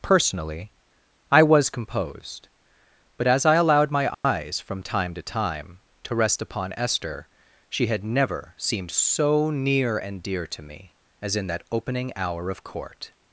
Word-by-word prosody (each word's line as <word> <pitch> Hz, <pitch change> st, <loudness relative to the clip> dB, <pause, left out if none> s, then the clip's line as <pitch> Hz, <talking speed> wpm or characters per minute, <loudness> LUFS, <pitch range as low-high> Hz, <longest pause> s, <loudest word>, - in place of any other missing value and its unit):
Personally 95 Hz, -, +1 dB, 0.6 s
I 155 Hz, +3 st, +10 dB
was 150 Hz, -3 st, +6 dB
composed, 120 Hz, -5 st, -7 dB, 0.7 s
but 120 Hz, -, -1 dB
as 130 Hz, +3 st, +4 dB
I 155 Hz, -, +8 dB
allowed 150 Hz, -3 st, +5 dB
my 140 Hz, -1 st, +1 dB
eyes -, -, -2 dB
from 95 Hz, -1 st, -8 dB
time 90 Hz, -1 st, -3 dB
to 85 Hz, -, -10 dB
time 85 Hz, -5 st, -5 dB, 0.3 s
to -, -, -4 dB
rest -, -, +2 dB
upon -, -, -6 dB
Esther, -, -, -3 dB, 0.4 s
she -, -, 0 dB
had 105 Hz, -3 st, -2 dB
never 125 Hz, +5 st, -2 dB
seemed 90 Hz, -3 st, -2 dB
so 150 Hz, -, +3 dB
near 135 Hz, -5 st, +1 dB
and 100 Hz, -3 st, -9 dB
dear 90 Hz, -4 st, -4 dB
to 75 Hz, -, -9 dB
me 80 Hz, +5 st, -18 dB, 0.3 s
as 105 Hz, 0 st, -2 dB
in 100 Hz, -3 st, -2 dB
that 85 Hz, 0 st, -5 dB
opening 125 Hz, +2 st, -3 dB
hour 90 Hz, -1 st, -4 dB
of 95 Hz, -, -7 dB
court. -, -, -11 dB
110 Hz, 160 wpm, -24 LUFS, 90-140 Hz, 0.7 s, I